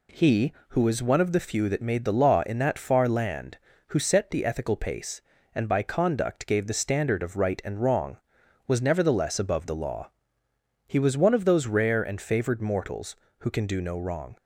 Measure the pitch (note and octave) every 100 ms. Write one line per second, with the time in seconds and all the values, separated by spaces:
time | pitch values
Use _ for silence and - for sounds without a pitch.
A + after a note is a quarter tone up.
0 | _ - E3 G#2+ C3+ - _ - A#2 A2+
1 | A#2+ C#3+ F3+ E3+ - A2 G#2 F#2+ A#2 A#2+
2 | A#2+ G#2+ C#3 F#2 - A#2 C#3 - - C3
3 | B2 A#2 A2 D2 C2 - _ _ _ D3+
4 | - F#3+ - E3 - - - G#2 - A#1
5 | - - _ _ _ - A2 G#2 G#2+ -
6 | F3+ C#3 A1+ - - G#2+ G2+ G#2+ - C#3
7 | D3 F#2+ F2 F#2+ F#2+ F#2 - G2+ B2 A#2
8 | C#2 - _ _ _ _ - B2 B2+ F3
9 | E3 A2 D#2 - F#2+ E2 - D#2+ C#2+ A1+
10 | - _ _ _ _ _ _ _ _ C#3
11 | C#3 C3+ F#3+ A#3+ F#3+ E3+ B2 G#2+ A2 A2+
12 | - G2 - A2 A#2+ A2+ G#2+ G2+ - G#1+
13 | - - _ _ A#2+ A#2+ G2+ F#2+ F2 F2
14 | F2+ E2+ B1+ -